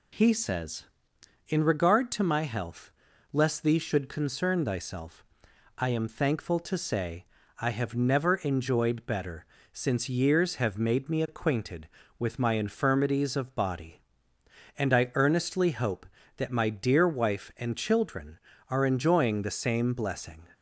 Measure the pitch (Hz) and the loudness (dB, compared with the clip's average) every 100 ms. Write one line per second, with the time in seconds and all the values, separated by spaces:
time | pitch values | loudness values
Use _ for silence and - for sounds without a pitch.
0 | _ - 226 220 - 87 80 - - _ | _ 2 4 4 -2 -4 -4 -12 -16 _
1 | _ _ - _ _ 156 156 151 170 220 | _ _ -20 _ _ 2 2 4 4 4
2 | 254 - 185 151 156 113 85 - - _ | 2 -2 0 0 -2 -4 -6 -10 -20 _
3 | _ _ _ 143 156 - 156 160 - 147 | _ _ _ 2 2 2 0 0 2 -2
4 | 135 - 143 - 185 185 123 92 - 90 | -2 -4 -4 -2 -2 0 0 -4 -6 -10
5 | 82 - _ _ - _ _ - 127 117 | -12 -16 _ _ -20 _ _ -4 -2 0
6 | 110 - 139 151 - 175 - 180 - 101 | -2 -2 0 0 -2 -4 -2 -6 -2 -4
7 | 87 85 - _ _ - 120 107 113 120 | -4 -8 -16 _ _ -6 -4 -2 -4 0
8 | 123 139 165 185 143 135 123 120 117 120 | 2 2 2 0 0 -2 0 0 0 -2
9 | - 101 90 82 - _ _ - 139 123 | -4 -6 -6 -12 -16 _ _ -6 -2 -2
10 | - 127 135 156 175 - 120 98 113 127 | -2 0 4 4 2 0 -2 0 0 0
11 | 131 160 160 - 165 120 - 85 78 - | 0 -2 -2 -2 -2 -2 -4 -12 -14 -20
12 | - _ 117 - 123 110 104 - 139 135 | -20 _ -4 0 0 2 -2 0 2 2
13 | 139 139 143 139 131 - 98 85 80 - | 2 0 0 -2 -4 -2 -2 -2 -12 -20
14 | _ _ _ _ _ - - - 139 123 | _ _ _ _ _ -20 -20 -2 2 4
15 | 123 139 139 170 - 185 180 117 117 92 | 4 2 4 2 0 0 0 0 -2 -4
16 | - _ - - 131 123 110 104 123 143 | -10 _ -20 -8 -4 0 0 0 2 4
17 | 175 139 113 101 - - 120 113 - 226 | 4 2 -2 -2 -8 -8 -6 -6 0 0
18 | 196 - 73 80 _ - _ 131 135 127 | 0 -6 -14 -18 _ -20 _ 0 2 2
19 | 147 175 123 107 98 - 127 117 120 123 | 4 4 4 0 -2 -2 -2 0 0 0
20 | 104 87 - 82 82 _ | -4 -6 -12 -16 -20 _